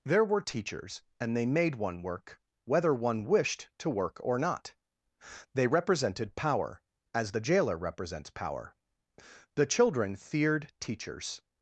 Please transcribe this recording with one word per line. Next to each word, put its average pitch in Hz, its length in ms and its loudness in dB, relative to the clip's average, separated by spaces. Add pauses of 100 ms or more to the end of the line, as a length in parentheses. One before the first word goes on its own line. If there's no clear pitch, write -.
There 190 220 4
were 208 160 0
teachers - 600 -8 (180)
and 117 160 0
they 120 100 2
made 151 300 2
one 90 260 -4
work, 90 380 -8 (240)
whether 156 300 2
one 113 320 0
wished 170 420 0 (120)
to - 100 -2
work 95 340 -2
or 123 140 0
not. 156 360 -4 (800)
They 127 140 4
represented 127 680 2
power, 127 460 -2 (320)
as 110 200 -2
the 110 100 -2
jailer 143 360 2
represents 82 520 -6
power. 71 460 -8 (800)
The 143 100 4
children 127 500 2
feared 151 640 0
teachers. - 600 -8 (200)